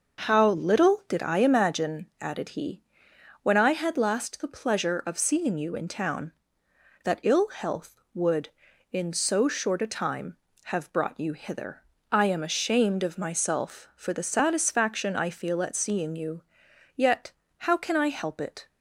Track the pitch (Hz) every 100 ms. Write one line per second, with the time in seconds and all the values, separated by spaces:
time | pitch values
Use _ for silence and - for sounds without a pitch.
0 | _ - - 220 214 175 160 220 359 415
1 | _ 180 - 170 262 254 190 160 156 156
2 | 175 _ - - - - 147 185 _ _
3 | _ _ - - 202 202 233 320 320 320
4 | 214 226 - - 285 - 262 202 170 175
5 | - 175 - 311 320 160 156 - 170 -
6 | 185 147 160 _ _ _ _ _ _ _
7 | - - - 302 415 - 175 170 - _
8 | _ 175 170 156 143 _ _ _ _ 185
9 | 175 165 - 196 277 - 208 180 220 -
10 | 160 135 139 - _ _ - 180 151 175
11 | 156 - 156 151 - - - - _ _
12 | _ 214 208 175 156 - - 233 214 190
13 | 180 180 170 170 - 147 120 - - _
14 | - 180 180 - 302 320 - - 220 220
15 | 202 185 170 170 170 175 180 - - 202
16 | 156 165 160 165 _ _ _ _ _ -
17 | 254 - - _ _ _ - 339 - 320
18 | 294 285 156 151 151 - - _